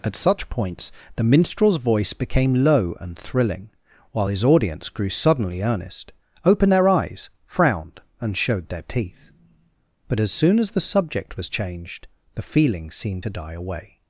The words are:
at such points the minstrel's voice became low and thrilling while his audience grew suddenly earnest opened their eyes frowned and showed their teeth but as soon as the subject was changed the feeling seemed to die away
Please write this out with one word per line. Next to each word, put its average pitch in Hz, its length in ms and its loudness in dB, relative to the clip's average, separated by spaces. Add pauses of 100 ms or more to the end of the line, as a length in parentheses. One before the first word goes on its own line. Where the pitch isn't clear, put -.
at 104 120 -4
such - 340 0
points 95 420 -4 (240)
the - 80 -2
minstrel's 170 540 4
voice 117 360 0
became 131 500 0
low 123 360 2
and 87 180 -12
thrilling 107 520 -2 (420)
while 101 180 0
his 101 160 -2
audience 120 440 2
grew 98 220 -4
suddenly 101 520 0
earnest - 500 -4 (320)
opened 196 280 4
their 185 160 4
eyes 101 420 -2 (140)
frowned 95 560 -2 (200)
and 104 160 -4
showed 95 320 -2
their 85 140 -8
teeth - 500 -8 (760)
but 110 140 0
as 107 120 2
soon 196 280 4
as 220 100 -2
the 185 100 -2
subject - 560 -2
was 90 120 -6
changed 90 580 -8 (300)
the - 60 -6
feeling 92 500 0
seemed 95 320 -4
to - 80 -6
die 82 240 -10
away 87 560 -10